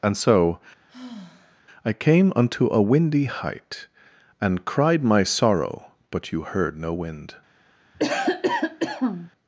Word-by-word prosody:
And 105 -1 +1
so, 85 -1 +3 1.2
I 110 - -1
came 170 - +4
unto 120 +1 +2
a 110 - +3
windy 145 +6 +3
height 130 - -9 0.5
And 90 -3 -1
cried 155 +2 +2
my 105 -4 +4
sorrow, 95 - 0 0.2
but - - -7
you - - -5
heard - - -3
no 80 +1 -6
wind. 80 -3 -9
105 Hz, 110 wpm, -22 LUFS, 90-145 Hz, 1.2 s, came